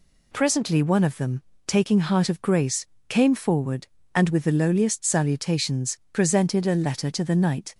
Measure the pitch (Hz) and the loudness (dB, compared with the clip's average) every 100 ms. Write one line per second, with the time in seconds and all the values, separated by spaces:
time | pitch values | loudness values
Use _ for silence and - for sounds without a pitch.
0 | _ _ _ - 277 285 226 160 147 196 | _ _ _ -2 0 0 0 0 2 2
1 | 170 - 131 127 - - - 202 196 208 | 2 0 -4 -6 -10 -16 -2 0 2 2
2 | 160 190 180 170 - 180 135 - - - | 2 0 0 -2 0 0 0 -4 -10 -20
3 | _ 233 269 254 - 160 135 131 - _ | _ 2 2 2 0 0 -2 -6 -10 _
4 | _ 180 175 160 156 151 165 180 220 - | _ 0 2 2 0 0 2 2 0 -2
5 | - 170 147 143 - 165 - 131 127 - | -2 0 0 -2 -2 -4 -2 -4 -4 -10
6 | _ - 175 196 185 196 185 175 156 131 | _ -2 0 2 2 0 0 0 -2 -4
7 | 143 147 170 170 185 131 - | -6 -6 -2 0 0 -2 -8